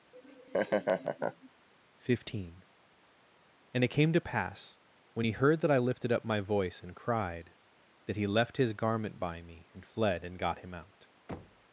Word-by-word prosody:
Fifteen 95 -7 -3 1.1
And 125 0 +5
it - - +3
came 150 +5 +5
to 170 - +5
pass, - - -4 0.3
when 115 0 0
he 115 - +3
heard 140 +10 +5
that 165 -1 +3
I 135 - +7
lifted 125 0 +1
up - - +1
my 110 -2 +1
voice 100 -2 -1
and 90 0 -14
cried, 85 -8 -3 0.5
that - - -4
he 105 -1 0
left 115 +4 +2
his 130 -5 +3
garment 110 -1 -2
by 85 -2 -5
me, 85 0 -19
and 95 0 -17
fled, 100 -3 0
and 90 +1 -10
got 85 -2 -1
him 90 0 -13
out.' 85 - -16
105 Hz, 155 wpm, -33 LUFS, 90-120 Hz, 1.1 s, I